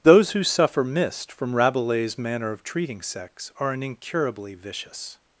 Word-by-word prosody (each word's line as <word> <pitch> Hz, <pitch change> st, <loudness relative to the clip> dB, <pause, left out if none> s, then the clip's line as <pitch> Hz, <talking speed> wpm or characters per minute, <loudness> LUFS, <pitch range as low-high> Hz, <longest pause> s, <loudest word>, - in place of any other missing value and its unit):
Those 180 Hz, +5 st, +10 dB
who 205 Hz, -2 st, 0 dB
suffer 155 Hz, -5 st, +4 dB
mist 155 Hz, +8 st, -2 dB
from 125 Hz, -2 st, -5 dB
Rabelais' 120 Hz, -3 st, +2 dB
manner 115 Hz, -2 st, -3 dB
of 105 Hz, -, -10 dB
treating 165 Hz, -, -5 dB
sex 90 Hz, +1 st, -8 dB
are 140 Hz, -1 st, 0 dB
an 130 Hz, 0 st, -5 dB
incurably 120 Hz, -, -4 dB
vicious. 100 Hz, +2 st, -10 dB
125 Hz, 155 wpm, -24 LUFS, 110-155 Hz, -, Those